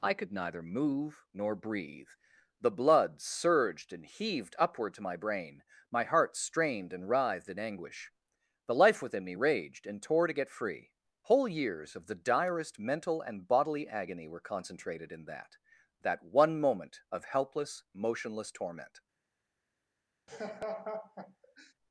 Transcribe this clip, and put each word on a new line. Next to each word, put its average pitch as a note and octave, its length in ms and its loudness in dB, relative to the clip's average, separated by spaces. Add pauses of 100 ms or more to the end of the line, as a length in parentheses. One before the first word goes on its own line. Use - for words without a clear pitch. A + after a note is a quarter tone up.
I G2 120 2
could G2 160 -8
neither F2 320 -6
move C#3 680 -4
nor G#2 240 -2
breathe. F2+ 540 -6 (500)
The A#2+ 120 4
blood B2 500 6
surged B2 720 0
and E2+ 120 -12
heaved E3+ 520 -6
upward B2 380 0
to A2+ 60 -14
my F#2 140 -4
brain; F2 480 -6 (280)
my A#2 140 0
heart D#3 300 4
strained B2 560 -2
and F#2 160 -8
writhed A2+ 420 2
in F#2 100 -8
anguish; G#2 520 -8 (540)
the A#2+ 80 0
life F3+ 300 8
within G#2+ 200 -4
me F2+ 120 -6
raged G#2 520 0
and G2+ 160 -8
tore E3 240 4
to D#3+ 80 -2
get C3+ 140 -2
free. E2 460 -8 (300)
Whole B3+ 260 6
years G#2 460 -4
of F2+ 100 -12
the G#2 100 -6
direst D#3 640 0
mental D#3 400 -2
and G#2 260 -10
bodily D3 440 2
agony F2+ 360 -6
were E2 140 -12
concentrated E2+ 720 -8
in D#2+ 140 -14
that - 320 -14 (420)
that F2+ 240 -2
one D3+ 380 4
moment G#2 400 -2 (100)
of F2+ 140 -6
helpless, - 680 -4
motionless A2 600 -4
torment. E2 500 -10 (3000)